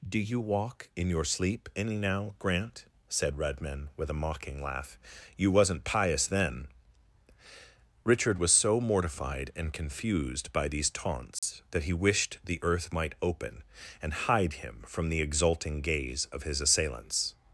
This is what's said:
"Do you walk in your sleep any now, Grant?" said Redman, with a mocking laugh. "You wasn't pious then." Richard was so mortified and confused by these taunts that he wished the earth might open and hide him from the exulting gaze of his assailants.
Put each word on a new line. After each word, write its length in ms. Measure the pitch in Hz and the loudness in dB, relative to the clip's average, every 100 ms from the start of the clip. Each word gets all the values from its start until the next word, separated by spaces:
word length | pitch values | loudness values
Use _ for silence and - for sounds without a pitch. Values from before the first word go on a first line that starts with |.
| 101 | -2
"Do 100 | 107 | -2
you 220 | 104 123 | 0 -2
walk 500 | 107 101 113 - - | 2 0 0 -8 -12
in 160 | - 90 | -2 0
your 120 | 82 | 2
sleep 460 | 76 - 92 117 - | 0 2 2 0 -6
any 200 | 92 113 | -4 -2
now, 380 | 107 98 98 104 - | 0 0 0 -2 -2
Grant?" 460 | 101 90 117 - - _ _ | 2 2 0 -10 -20 _ _
said 300 | - 73 71 | 0 0 0
Redman, 520 | 76 69 76 69 71 | -2 -2 -6 -6 -8
with 140 | - 78 | -6 -4
a 80 | 76 | -2
mocking 420 | 78 76 - 69 | -2 -4 -8 -6
laugh. 380 | 69 65 - - - - - - | -6 -6 -8 -16 -20 -20 -18 0
"You 140 | 98 | 4
wasn't 320 | 95 92 80 | 6 6 2
pious 420 | - 110 95 71 | 0 2 2 2
then." 440 | - 95 85 62 65 - - - - _ - - - - - - - _ | 2 2 0 -2 -10 -16 -20 -20 -20 _ -20 -20 -20 -20 -20 -20 -20 _
Richard 380 | - 120 117 92 | 4 4 4 2
was 140 | - | 4
so 260 | - 107 113 | 6 6 2
mortified 720 | 120 101 87 - 67 67 69 - | 4 2 2 -4 -6 -4 -6 -4
and 180 | 80 | -6
confused 800 | - 76 - 113 92 67 65 - | -4 -6 -4 0 0 0 -4 -2
by 160 | - 73 | -2 0
these 200 | 73 76 | 0 -2
taunts 760 | - 95 65 60 - - - - | -2 -4 -4 -6 -8 -8 -8 -4
that 120 | 87 | -4
he 80 | 76 | 0
wished 460 | 85 98 101 - - | 2 4 4 -2 -6
the 180 | - 85 | -6 -2
earth 320 | 85 85 - | 0 0 0
might 220 | 82 80 - | -2 -2 0
open 400 | 87 85 - - - - - - | -2 0 -8 -10 -20 -18 -18 -6
and 220 | 78 76 | -6 -2
hide 400 | - 117 87 - | 2 4 4 -2
him 220 | 58 55 - | -12 -12 -8
from 220 | - 82 | -4 0
the 100 | 80 | 0
exulting 600 | 76 73 85 82 80 76 | 0 4 4 4 -2 -4
gaze 460 | 82 76 64 62 - | -2 -2 -2 -6 -6
of 120 | 69 | -6
his 180 | 78 71 | -4 0
assailants. 760 | 71 - 78 58 50 - - - _ | 4 4 2 -4 -6 -4 -4 -8 _